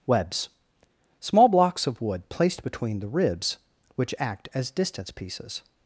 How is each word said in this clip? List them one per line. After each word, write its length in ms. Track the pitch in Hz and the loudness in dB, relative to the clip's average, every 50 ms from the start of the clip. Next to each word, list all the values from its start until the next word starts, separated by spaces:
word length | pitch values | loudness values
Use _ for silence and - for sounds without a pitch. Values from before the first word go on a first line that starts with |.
| _ | _
Webs 420 | - 123 107 87 87 - - - - _ _ _ _ _ _ _ _ _ _ _ _ _ _ | 2 2 2 2 -2 -6 -8 -8 -10 _ _ _ _ _ _ _ _ _ _ _ _ _ _
Small 300 | - - - 208 240 247 | -6 2 8 8 8 8
blocks 380 | 190 180 180 180 - - - | 8 6 4 4 2 -2 -4
of 140 | 139 120 - | -4 -4 -4
wood 280 | 117 104 95 90 - _ | -4 -4 -4 -6 -8 _
placed 340 | - - 170 180 - - - | -2 0 0 0 0 -4 -8
between 380 | 123 - - 123 113 107 98 | -8 -6 -6 -6 -4 -4 -6
the 80 | 101 101 | -6 -4
ribs 480 | 123 175 190 120 87 90 - - - _ _ _ _ _ _ _ _ | -2 0 0 0 0 -2 -6 -8 -8 _ _ _ _ _ _ _ _
which 180 | - 127 - - - | -4 -4 -4 -4 -6
act 300 | 143 117 101 - _ - | -4 -6 -6 -10 _ -8
as 180 | - 135 127 - | -6 -6 -6 -4
distance 400 | _ - 190 - - - 95 - | _ -4 -4 -4 -4 -10 -14 -12
pieces. 520 | - - 98 90 - - - - - - _ _ _ _ _ | -12 -14 -12 -12 -12 -14 -14 -14 -14 -16 _ _ _ _ _